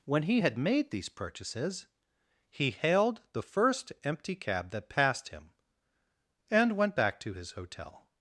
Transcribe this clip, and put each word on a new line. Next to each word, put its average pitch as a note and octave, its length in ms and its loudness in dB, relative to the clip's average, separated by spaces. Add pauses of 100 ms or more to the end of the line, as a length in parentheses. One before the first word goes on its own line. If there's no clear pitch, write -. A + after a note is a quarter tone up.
When D3 180 2
he A3 180 2
had C#3 180 2
made A#3 340 0
these F#2 180 -6
purchases, B2 760 -8 (600)
he C3+ 220 0
hailed G3+ 500 2 (120)
the A2+ 100 -2
first - 480 0 (120)
empty D#3 320 -4
cab F#2 360 -4
that G#2+ 180 -6
passed C#3 400 2
him, D2+ 220 -16 (1000)
and A3 280 4
went G3+ 180 2
back G#2+ 260 2
to G#2+ 120 -8
his F#2 200 -10
hotel. - 580 -14 (120)